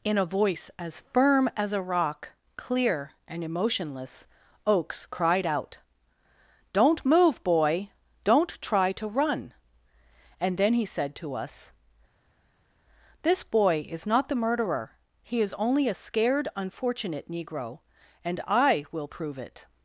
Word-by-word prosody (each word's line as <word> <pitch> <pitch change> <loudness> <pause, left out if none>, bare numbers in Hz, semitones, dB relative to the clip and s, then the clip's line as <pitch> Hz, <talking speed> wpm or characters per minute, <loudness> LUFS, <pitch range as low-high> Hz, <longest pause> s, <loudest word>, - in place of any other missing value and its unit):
In 210 -1 +1
a 195 - +3
voice 195 0 0
as 170 -2 -6
firm 265 +1 +6
as 210 -1 -2
a 200 - 0
rock, 175 -5 -2 0.3
clear 235 - -1 0.2
and 170 0 -7
emotionless, 165 - -2 0.4
Oakes 190 -7 +1
cried 175 +2 +1
out: 150 -3 -3 1.0
"Don't 275 +11 +4
move, 325 0 +5
boy! 170 +2 +2 0.3
Don't 285 - +4
try 190 -3 +2
to 215 +2 -6
run." 280 +6 -1 0.9
And 180 +1 -1
then 205 +3 +4
he 235 -3 +1
said 145 -5 -4
to 150 -6 -7
us: - - -8 1.5
"This 355 +4 +2
boy 185 -9 +2
is 165 +2 -9
not 240 +5 +3
the 265 -5 -1
murderer; 225 - -1 0.3
he 235 +2 -3
is 205 -3 0
only 255 +7 +2
a 225 - 0
scared, 240 +9 0
unfortunate 195 - -4
negro, 155 -7 -7 0.5
and 175 +1 -3
I 225 - +4
will 155 -3 -6
prove 145 -1 -8
it." 125 - -12
195 Hz, 135 wpm, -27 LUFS, 165-235 Hz, 1.5 s, firm